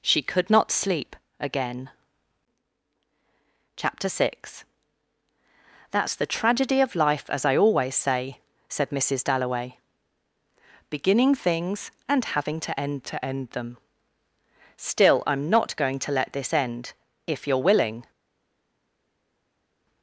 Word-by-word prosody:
She - - +4
could 180 +6 -1
not 220 0 +5
sleep 180 -7 0 0.2
again. 130 -2 -4 1.8
CHAPTER - - -3
six - - -3 1.3
"That's - - 0
the - - -3
tragedy 265 +4 +2
of 265 -7 +2
life, 150 -3 +1
as 145 - -3
I 135 - +4
always 135 -12 +3
say!" 130 -1 0 0.3
said - - -2
Missus 135 -2 0
Dalloway. 125 -2 -2 1.1
"Beginning 205 - +3
things 180 -2 -2 0.2
and 275 -4 +2
having 150 +2 -3
to - - -5
end 140 -2 -4
to - - -7
end 135 -1 -5
them. 120 0 -8 1.0
Still, - - +4
I'm 140 +3 -1
not 225 +3 +2
going 135 -2 -1
to 145 - -3
let 130 -2 -1
this 140 +3 -4
end, 125 -5 -1 0.3
if 155 -3 -4
you're 130 -2 +1
willing." 120 - +3
140 Hz, 115 wpm, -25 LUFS, 130-180 Hz, 1.8 s, not